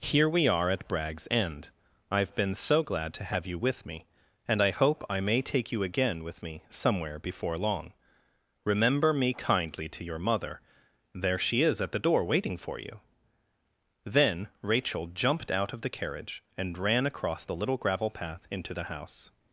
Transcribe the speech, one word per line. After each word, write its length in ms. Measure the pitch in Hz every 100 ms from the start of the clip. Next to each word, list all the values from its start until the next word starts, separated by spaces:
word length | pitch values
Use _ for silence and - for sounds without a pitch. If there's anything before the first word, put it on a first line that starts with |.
Here 240 | - 143 156
we 200 | 175 139
are 240 | 87 87
at 160 | 95 -
Bragg's 400 | 85 78 80 -
End. 400 | 117 90 73 76 _ _ _ _
I've 260 | 101 98
been 200 | - 98
so 260 | 95 - 151
glad 320 | 156 87 78
to 100 | -
have 220 | 98 90
you 140 | 87 87
with 260 | 123 -
me; 220 | - 80 - _ _ _ -
and 120 | 107
I 120 | 101
hope 340 | - 143 156 -
I 120 | 98
may 220 | 98 117
take 280 | - 135 117
you 120 | 113
again 400 | 95 131 131 82
with 180 | 80 -
me 220 | 85 78 -
somewhere 480 | - 131 98 78 76
before 360 | 90 - 90
long. 380 | 82 107 92 - - _ _ _ _ _ _
Remember 480 | - 104 113 143 156
me 180 | 147 127
kindly 560 | 127 - 98 82 - 80
to 140 | -
your 140 | 85 80
mother. 420 | 98 113 73 78 _ _ _ _ _
There 240 | 92 92 92
she 240 | - 120
is 180 | 160 110
at 120 | 95
the 140 | 107
door 200 | 165 147
waiting 320 | 87 147 143 87
for 220 | - 64
you." 200 | 53 - _ _ _ _ _ _ _ _ _ _
Then 440 | 104 127 135 85 101 _
Rachel 420 | 101 117 - 87
jumped 460 | 82 90 120 156 -
out 200 | 95 98
of 100 | 113
the 140 | 127
carriage, 480 | - 82 73 73 - _ -
and 220 | 92 87
ran 260 | 101 120
across 400 | 139 - 92 80
the 120 | -
little 220 | 85 110 131
gravel 320 | 101 95 110
path 380 | - 85 82 -
into 240 | 101 -
the 120 | -
house. 460 | 85 76 80 - - _ _